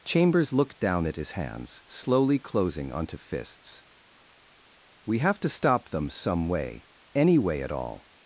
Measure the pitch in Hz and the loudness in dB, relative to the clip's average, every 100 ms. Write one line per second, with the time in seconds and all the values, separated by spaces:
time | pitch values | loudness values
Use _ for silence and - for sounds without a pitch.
0 | - 170 175 175 147 131 139 - 101 90 | 0 4 4 4 2 2 0 0 0 2
1 | 80 73 76 - 67 57 60 - - - | 0 -2 -8 -6 -8 -8 -12 -16 -14 -10
2 | - 127 135 139 - 110 92 78 67 65 | 2 2 4 0 0 0 0 -2 -6 -6
3 | 82 - - 67 - - - - _ _ | -6 -8 -8 -8 -8 -16 -18 -20 _ _
4 | _ _ _ _ _ _ _ _ _ _ | _ _ _ _ _ _ _ _ _ _
5 | - 113 170 202 160 - 151 127 - 82 | -4 0 0 0 -4 0 2 2 -2 -4
6 | 73 - 110 87 82 87 65 57 _ _ | -4 -4 -2 0 0 -2 -4 -10 _ _
7 | _ 143 165 165 95 76 67 71 62 50 | _ 2 6 6 4 -2 -2 -4 -6 -10
8 | - - | -18 -20